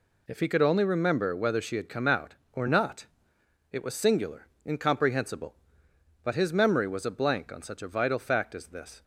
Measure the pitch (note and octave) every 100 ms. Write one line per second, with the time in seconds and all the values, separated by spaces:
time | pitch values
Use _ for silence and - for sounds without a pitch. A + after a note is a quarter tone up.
0 | _ _ - B2 D#3+ E3 D3 F#3 G3 F3
1 | F3 C#3+ G2 F2 A#2 A2+ - A2+ F#2 A#2+
2 | B2+ A#2 D2+ - _ - B2+ E3+ A3 -
3 | - _ _ _ _ _ _ - B2+ -
4 | G#3+ G3+ F2+ D2+ - _ - D3+ D3+ C#3
5 | C#3+ C3 A#2+ E2 D#2+ _ _ _ _ _
6 | _ _ A#2+ B2+ F3+ F3+ A3 D#3 G2 F#2+
7 | A2 F#2+ C#3 A2+ - F2 - G#2 F#2+ G#2+
8 | B2+ B2+ - A#2+ - F2 - F2 - -